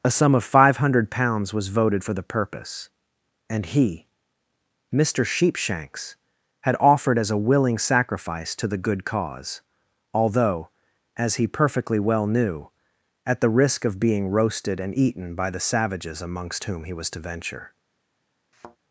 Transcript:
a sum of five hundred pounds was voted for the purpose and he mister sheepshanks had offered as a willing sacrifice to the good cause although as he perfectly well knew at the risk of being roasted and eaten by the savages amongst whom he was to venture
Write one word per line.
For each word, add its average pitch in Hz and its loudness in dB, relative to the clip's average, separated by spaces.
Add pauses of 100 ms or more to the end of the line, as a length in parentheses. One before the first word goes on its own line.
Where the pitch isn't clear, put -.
a 139 4
sum 143 4
of 123 2
five 135 6
hundred 127 2
pounds 110 -2
was 104 -2
voted 101 2
for 107 -6
the 92 -4
purpose - -6 (600)
and 110 -2
he 92 0 (840)
mister 135 0
sheepshanks - -4 (460)
had 127 0
offered 139 4
as 107 -2
a 107 0
willing 123 2
sacrifice 92 -2
to 110 -4
the 101 -4
good 98 -2
cause 71 -6 (520)
although 107 0 (480)
as 117 -2
he 113 0
perfectly 123 0
well 107 0
knew 104 -2 (580)
at 123 0
the 120 4
risk 135 2
of 101 -2
being 104 2
roasted 104 0
and 92 -6
eaten 92 -2
by 92 -4
the 90 -6
savages 92 -4
amongst 87 -8
whom 85 -6
he 85 -10
was 82 -8
to - -10
venture 85 -12 (1200)